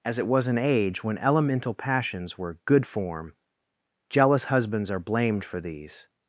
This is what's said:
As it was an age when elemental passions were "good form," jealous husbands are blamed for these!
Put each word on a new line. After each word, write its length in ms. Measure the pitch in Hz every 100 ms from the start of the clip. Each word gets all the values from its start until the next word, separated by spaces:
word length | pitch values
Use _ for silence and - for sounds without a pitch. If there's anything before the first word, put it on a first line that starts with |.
As 140 | 113 120
it 80 | 104
was 200 | 131 127
an 100 | 117
age 460 | 139 127 98 90
when 140 | 113 107
elemental 560 | 131 156 147 131 123
passions 640 | 107 135 131 123 92 87 -
were 220 | 87 78
"good 200 | - 143
form," 500 | 123 107 92 80 80 _ _ _ _ _ _ _ _
jealous 360 | 143 135 143 -
husbands 460 | 131 110 107 98
are 80 | 95
blamed 440 | 87 113 117 104
for 160 | - 90
these! 480 | 85 76 76 - - _